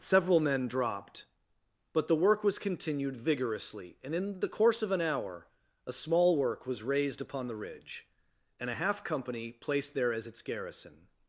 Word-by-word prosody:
Several 185 -2 +6
men 135 -4 +1
dropped, 115 -5 -4 0.7
but 155 -1 +1
the 165 - +5
work 205 +6 +4
was 205 -1 +4
continued 150 -8 -2
vigorously, 115 - -2
and 145 +5 -5
in 195 +2 -3
the - - -1
course 230 +1 +4
of 215 -3 -2
an 190 - +2
hour 135 - -3 0.4
a - - -4
small 175 +2 +7
work 140 -3 -1
was 125 -4 -4
raised 140 +3 0
upon 130 -3 -6
the 115 - -6
ridge, 105 - -10 0.5
and 125 0 -4
a 120 - -4
half 205 +1 0
company 125 -7 -5
placed 140 +4 -1
there 120 -3 +1
as 115 0 -5
its 115 0 -8
garrison. - - -7
140 Hz, 175 wpm, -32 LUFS, 120-175 Hz, 0.7 s, small